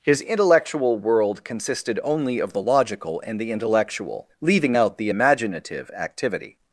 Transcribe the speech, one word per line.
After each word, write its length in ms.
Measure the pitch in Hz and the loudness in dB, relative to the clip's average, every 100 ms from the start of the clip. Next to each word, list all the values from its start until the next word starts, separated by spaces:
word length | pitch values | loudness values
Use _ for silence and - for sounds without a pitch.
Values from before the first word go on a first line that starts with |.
His 180 | - 143 | 2 0
intellectual 760 | - 214 190 165 - 151 127 110 | 0 0 6 4 4 -2 0 0
world 460 | 104 113 104 101 | 2 2 2 -2
consisted 560 | - 113 - 127 - 107 | -8 -8 -6 -4 -4 -4
only 360 | - 156 135 120 | -2 -2 -2 -2
of 140 | 98 | -2
the 80 | 101 | -4
logical 640 | 101 139 120 98 82 80 - | 2 2 2 -4 -6 -8 -6
and 120 | 107 | -6
the 140 | 113 | -4
intellectual, 760 | 107 113 110 107 - 90 53 - _ | -4 2 2 2 -6 -8 -10 -14 _
leaving 380 | 160 196 143 | 2 2 4
out 220 | 120 107 - | 2 2 0
the 120 | 107 | -4
imaginative 840 | 98 131 139 113 85 - 73 65 - | 2 4 2 0 -6 -10 -12 -12 -10
activity. 600 | 82 - 127 90 107 _ _ | -10 -6 -4 -4 -10 _ _